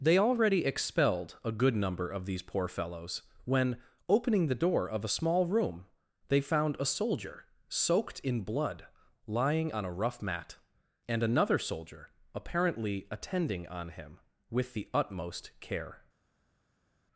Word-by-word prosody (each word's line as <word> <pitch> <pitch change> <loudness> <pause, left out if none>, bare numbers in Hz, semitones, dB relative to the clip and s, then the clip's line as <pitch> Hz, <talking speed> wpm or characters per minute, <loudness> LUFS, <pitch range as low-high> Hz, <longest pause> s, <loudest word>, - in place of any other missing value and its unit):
They 160 +6 +7
already 215 -3 +5
expelled 135 - +1
a 115 - 0
good 125 +3 +3
number 90 -3 -1
of 95 -1 -5
these 95 -2 -3
poor 90 +1 -2
fellows, 85 -1 -5 0.2
when, 130 -1 +2 0.3
opening 210 -4 +4
the 130 - +1
door 175 +9 +2
of 110 -1 -3
a 105 - +2
small 170 +3 +3
room, 135 - 0 0.4
they 140 0 +5
found 150 0 +1
a 140 - 0
soldier 140 - -1 0.2
soaked - - +2
in 125 -4 -1
blood 95 - -3 0.4
lying 145 +8 +1
on 110 -7 -3
a 90 -1 -5
rough 115 +6 -2
mat, 85 -5 -4 0.5
and 115 0 +1
another 115 +1 +4
soldier 80 0 -7 0.2
apparently 115 - -1
attending 105 - -3
on 85 -1 -7
him 80 - -15 0.3
with 125 +1 -1
the 105 -4 -6
utmost 85 -3 -2
care. - - -7
115 Hz, 145 wpm, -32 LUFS, 95-155 Hz, 0.5 s, They